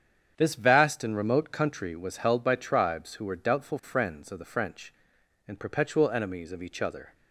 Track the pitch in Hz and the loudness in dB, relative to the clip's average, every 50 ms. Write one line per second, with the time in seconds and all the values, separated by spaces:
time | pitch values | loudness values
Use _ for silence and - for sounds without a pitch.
0 | _ _ _ _ _ _ _ _ 160 156 - - 104 123 127 143 151 147 - - | _ _ _ _ _ _ _ _ 2 2 2 2 6 8 8 8 8 6 2 -4
1 | - 113 107 104 104 110 120 147 156 - - - 156 147 - - 101 87 82 85 | -4 -4 -2 -2 0 2 2 0 0 -2 -2 0 0 0 0 -4 -8 -8 -8 -8
2 | 90 92 - - - 117 120 123 123 131 127 123 - - 143 123 98 85 82 82 | -8 -10 -8 -2 0 2 2 2 2 0 0 0 -2 0 2 2 2 2 0 -6
3 | 80 - - - 110 98 92 87 _ 117 127 143 - - 156 135 - - - 131 | -10 -16 -12 -10 -6 -6 -6 -2 _ 0 0 0 0 -6 -8 -8 -8 -4 -2 -2
4 | 113 92 78 73 73 - 98 85 82 - - 123 107 87 - - - - _ _ | 0 0 -4 -12 -14 -14 -14 -14 -14 -6 -4 -4 -4 -4 -6 -14 -20 -20 _ _
5 | _ _ _ _ _ _ _ _ _ - 101 - - 101 - - 151 - - 156 | _ _ _ _ _ _ _ _ _ -14 -12 -10 -10 -6 -2 -2 -2 0 2 2
6 | 151 120 113 120 107 92 90 87 82 85 92 85 90 87 - - 110 87 - 69 | 2 4 2 -2 -4 -4 -6 -10 -10 -12 -10 -10 -10 -12 -6 -4 -4 -4 -6 -10
7 | 65 - _ _ _ _ | -18 -20 _ _ _ _